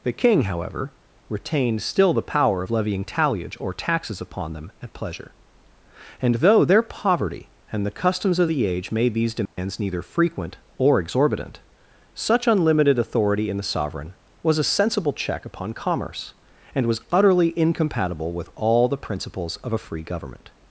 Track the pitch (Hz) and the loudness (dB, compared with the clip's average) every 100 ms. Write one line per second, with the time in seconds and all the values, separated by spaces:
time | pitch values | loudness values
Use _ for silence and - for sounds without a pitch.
0 | 123 - 240 196 98 87 82 69 139 _ | -4 2 4 4 2 -2 -4 -6 -8 _
1 | _ _ _ 107 - 151 123 110 - - | _ _ _ -8 -2 0 0 0 -2 2
2 | 190 120 - 151 131 92 95 113 107 95 | 4 2 0 2 2 2 0 0 0 -2
3 | 95 - 151 101 82 - 123 - - 165 | -4 0 0 0 -6 -8 -6 -6 -4 -4
4 | - 101 110 - 80 78 80 _ - - | -4 -10 -8 -6 -6 -8 -12 _ -16 -8
5 | 95 85 - - _ _ _ _ _ - | -8 -8 -14 -20 _ _ _ _ _ -20
6 | - - 123 117 165 220 143 202 226 - | -20 -2 0 4 6 6 6 4 2 -4
7 | 202 170 92 62 - _ _ 107 101 - | 0 0 -2 -6 -16 _ _ -2 -2 0
8 | 180 185 196 175 170 156 101 90 95 110 | -2 0 0 2 0 0 0 -2 -2 0
9 | 123 110 117 117 101 - 92 - 101 87 | 2 2 -2 -2 -4 -4 -6 -4 -4 -4
10 | - - 170 - 82 - _ - 131 120 | -4 0 0 0 -8 -10 _ 0 2 4
11 | 85 127 143 95 - - - _ _ _ | 2 0 0 0 -6 -14 -20 _ _ _
12 | _ - - 233 - 208 160 151 143 123 | _ -10 0 2 4 4 4 4 4 4
13 | 113 120 104 104 104 98 101 92 73 73 | 2 2 2 2 0 -4 -4 -2 -4 -6
14 | 78 - _ _ 160 151 143 - 214 208 | -12 -16 _ _ 0 0 0 2 2 0
15 | 160 123 - 80 110 - 98 113 185 156 | -2 -4 -4 -6 -8 -8 -8 -4 -2 -2
16 | 82 - - _ _ - - 135 117 113 | -4 -8 -14 _ _ -20 -6 -2 0 -2
17 | - 180 202 180 170 165 165 160 151 123 | 0 4 4 4 2 2 0 2 -2 0
18 | 92 80 80 87 85 - 110 117 123 139 | -2 -2 -4 -4 -6 -2 2 4 4 0
19 | - 95 - 104 85 - 123 110 - 80 | -4 -6 -6 -8 -8 -8 -4 -6 -4 -10
20 | 80 85 73 58 - _ _ | -6 -8 -8 -14 -20 _ _